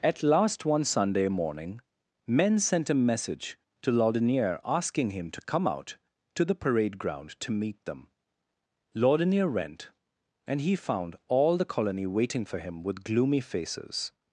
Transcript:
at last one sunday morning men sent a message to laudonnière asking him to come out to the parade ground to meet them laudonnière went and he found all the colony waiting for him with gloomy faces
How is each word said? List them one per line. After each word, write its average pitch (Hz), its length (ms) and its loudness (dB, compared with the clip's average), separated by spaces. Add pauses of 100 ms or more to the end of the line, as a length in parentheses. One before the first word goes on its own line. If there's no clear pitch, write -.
at 160 200 0
last 170 420 2
one 151 180 2
sunday 98 440 2
morning 85 520 -4 (460)
men 180 320 4
sent 175 320 0
a 151 60 2
message 117 640 0 (240)
to 131 80 2
laudonnière 117 720 2
asking 139 460 -2
him 90 200 -6
to - 100 -14
come 165 260 -2
out 71 300 -6 (380)
to 170 100 0
the 135 100 0
parade 110 440 0
ground 78 420 -8
to - 100 -8
meet 107 340 -4
them 67 220 -10 (880)
laudonnière 165 580 4
went 80 360 -6 (580)
and 139 140 -2
he 180 160 0
found 90 400 -4 (100)
all 147 300 4
the 180 80 0
colony 98 420 -2
waiting 110 380 0
for 95 140 -8
him 85 220 -10
with 95 220 -6
gloomy 127 380 2
faces - 720 -8 (200)